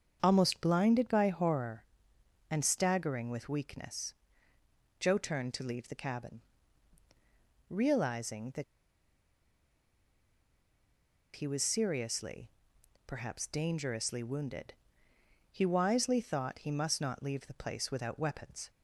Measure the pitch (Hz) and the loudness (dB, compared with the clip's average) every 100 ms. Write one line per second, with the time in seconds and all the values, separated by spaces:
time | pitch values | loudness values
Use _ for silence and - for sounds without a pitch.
0 | _ _ 185 190 180 - 165 175 214 233 | _ _ 6 6 6 4 2 4 6 4
1 | 233 214 202 165 170 147 120 113 _ _ | 4 4 4 2 2 2 -2 -8 _ _
2 | _ _ _ _ _ 156 - - 185 185 | _ _ _ _ _ 0 0 2 2 2
3 | 156 127 117 120 - 147 - - - - | 0 -4 -4 -6 -4 -4 -4 -12 -10 -10
4 | - - _ _ _ _ _ _ _ _ | -10 -12 _ _ _ _ _ _ _ _
5 | 185 196 - 147 123 - 131 120 - 135 | 2 2 0 -4 -4 -6 -6 -6 -8 -8
6 | 143 123 120 113 _ _ _ _ _ - | -4 -4 -6 -18 _ _ _ _ _ -20
7 | _ _ _ _ _ _ _ 180 269 277 | _ _ _ _ _ _ _ 0 4 4
8 | 139 117 113 107 117 143 - _ _ _ | 2 0 -6 -6 -8 -8 -10 _ _ _
9 | _ _ _ _ _ _ _ _ _ _ | _ _ _ _ _ _ _ _ _ _
10 | _ _ _ _ _ _ _ _ _ _ | _ _ _ _ _ _ _ _ _ _
11 | _ _ _ - 147 139 - - 214 143 | _ _ _ -8 -4 -2 0 2 2 0
12 | 113 - 92 - - _ _ _ _ _ | -2 -4 -6 -10 -16 _ _ _ _ _
13 | - 127 120 - - 151 165 165 139 113 | -12 -8 -6 -8 -6 -2 -2 0 -2 -2
14 | - 123 117 143 139 - - - _ _ | -4 -4 -4 -4 -4 -8 -12 -20 _ _
15 | _ _ _ _ _ - 185 180 185 247 | _ _ _ _ _ 0 2 4 4 4
16 | 240 247 - 147 127 - 151 147 156 - | 4 2 2 -2 -2 -4 -2 0 0 0
17 | 139 123 139 139 - - 117 113 - 131 | -2 -2 -4 -4 -6 -10 -8 -6 -4 -4
18 | 117 - 151 - - - - _ | -4 -2 -2 -4 -12 -14 -14 _